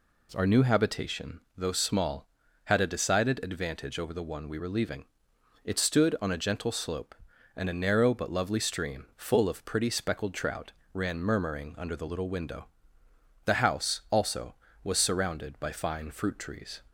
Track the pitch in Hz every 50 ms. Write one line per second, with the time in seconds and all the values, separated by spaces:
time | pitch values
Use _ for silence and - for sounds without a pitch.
0 | _ _ _ _ _ _ - 95 92 95 104 127 131 123 113 104 104 - - -
1 | - - - - - 73 80 87 _ _ _ 92 90 92 92 - - - 104 98
2 | 87 76 73 67 - _ _ _ _ _ _ _ _ - 104 95 95 82 90 85
3 | - - 95 101 113 131 131 - - 92 92 82 90 82 80 - - 69 - -
4 | 85 80 82 87 85 80 78 73 76 76 76 78 85 92 98 113 113 90 69 -
5 | - _ _ _ _ _ _ _ _ _ _ _ _ - 101 - - - - 147
6 | 156 165 151 - 104 95 90 85 - 101 104 - - - - - - - 82 71
7 | - _ - _ - - _ _ - _ _ - 92 90 87 87 92 95 104 110
8 | 120 123 123 117 - - 78 90 92 92 107 110 - - - - 82 71 65 67
9 | - _ _ - - - - 117 107 87 82 - _ - - 110 113 120 - -
10 | - - 92 - 107 98 90 - - 78 - - - - _ _ _ _ - 92
11 | 92 90 85 85 87 101 110 104 90 80 76 73 73 76 78 - 87 82 82 76
12 | 82 85 87 90 92 92 95 90 82 73 69 67 - - _ _ _ - _ -
13 | _ _ _ _ _ _ _ _ _ - 104 - 123 104 71 73 - - - -
14 | - - 107 110 101 - - 62 62 62 - _ _ _ _ - - 98 92 -
15 | - - 92 90 95 90 82 73 87 90 69 - 73 73 - - - 85 78 78
16 | 78 76 - - - 101 - - - - - - - - - - - -